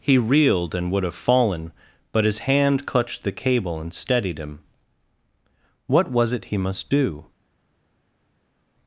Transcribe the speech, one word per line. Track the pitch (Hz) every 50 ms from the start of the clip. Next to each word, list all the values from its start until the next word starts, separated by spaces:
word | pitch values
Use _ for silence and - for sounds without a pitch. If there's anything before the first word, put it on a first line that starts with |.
| _
He | - 135
reeled | 127 113 110 135 151 151 131 101 87 87 82 -
and | 87 87 90
would | 92 98 90
have | 87 -
fallen, | - - - 127 127 123 104 90 80 80 82 - _ - _ _ _ _ _
but | - 110 107
his | 110 104 -
hand | - - 135 143 143 139 143 135 -
clutched | - - 127 117 - - -
the | - 101
cable | 95 - - 131 127 120 95 90 82 80
and | 78 82 -
steadied | - - - 127 120 104 92 80 78
him. | 78 76 76 76 _ _ _ _ _ _ _ _ _ _ _ _ _ _ _ _ _ _ _ _ _ _ _ _ _
What | - 127 165 185 -
was | 127 120 117 113 123
it | 110 -
he | - 110
must | 98 95 95 98 - -
do? | - 143 143 139 101 76 76 82 _ _ _ _ _ _ _ _ _ _ _ _ _ _ _ _ _ _ _ _ _ _ _ _ _ _ _ _ _ _ _ _